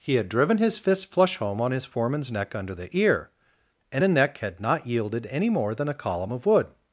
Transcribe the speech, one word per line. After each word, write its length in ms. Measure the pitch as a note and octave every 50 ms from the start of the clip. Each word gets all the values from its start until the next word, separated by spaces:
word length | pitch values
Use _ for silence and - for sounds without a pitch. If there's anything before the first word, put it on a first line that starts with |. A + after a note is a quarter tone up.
| _
He 120 | - C3+
had 140 | A#2+ G2+ F2+
driven 280 | G#2+ A#2 C#3+ E3 A3+
his 220 | G3+ A3+ A3 - -
fist 320 | - F#3+ F#3+ F#3+ - _
flush 260 | - F3+ F#3 F3+ -
home 240 | - A2 G2+ G2+ G#2+
on 100 | A#2 B2+
his 140 | B2+ C3 -
foreman's 460 | - - B2 A#2 A#2+ C#3 D3+ C#3 A#2+
neck 240 | A2+ G2+ G2+ - -
under 180 | G#2+ G2 F#2 F#2+
the 160 | F2 F2+ - -
ear, 320 | F3+ G#3 G#3 C3+ E2 D2 _ _ _ _ _ _ _ _ _ _ _ _ _
and 120 | - C3+
a 60 | F#3
neck 300 | G3 F3+ C#3 C3+ C#3+ -
had 200 | - - G2+ F2
not 280 | F2+ G#2 A2+ D#3+ D#3 -
yielded 400 | A#2+ A#2+ A#2 G#2+ G#2 A2 A#2+ A#2
any 240 | - C3 D3 G3 A#3
more 260 | A3 D#3 G#2+ G#2 A2+
than 140 | A#2 D3 D3
a 40 | C#3+
column 380 | - - G#2 F2+ F2 F#2 G#2
of 160 | B2 B2 -
wood. 220 | G3+ A3 F3 A2 - _ _ _ _